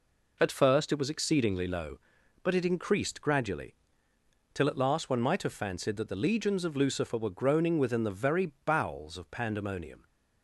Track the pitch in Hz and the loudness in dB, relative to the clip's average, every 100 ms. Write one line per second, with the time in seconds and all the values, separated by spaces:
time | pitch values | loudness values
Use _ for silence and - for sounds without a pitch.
0 | _ _ _ _ 160 - 135 139 - 147 | _ _ _ _ 0 6 6 6 2 0
1 | 135 156 - 156 113 92 90 90 76 71 | 0 -4 2 2 4 0 -2 -2 -6 -12
2 | _ _ _ _ 180 180 175 175 - 202 | _ _ _ _ 0 0 0 -2 0 0
3 | 101 - - 143 104 78 62 _ _ _ | 0 -4 0 0 0 -6 -8 _ _ _
4 | _ _ _ _ _ - 139 - 131 160 | _ _ _ _ _ 0 0 2 0 0
5 | - 123 123 196 135 - 104 90 - 104 | 0 0 2 0 -2 -4 -6 -4 -6 -4
6 | 104 95 147 226 208 196 175 139 139 - | -6 -2 0 0 0 -2 -2 0 0 0
7 | 127 117 110 90 131 156 165 165 127 120 | -4 -2 -4 0 2 2 2 2 2 2
8 | 110 95 135 170 175 _ - 156 98 71 | -2 0 0 0 -2 _ 0 0 0 -6
9 | 78 85 85 - 117 104 101 95 76 62 | -12 -14 -12 -6 -2 -2 -4 -6 -8 -16
10 | _ _ _ _ | _ _ _ _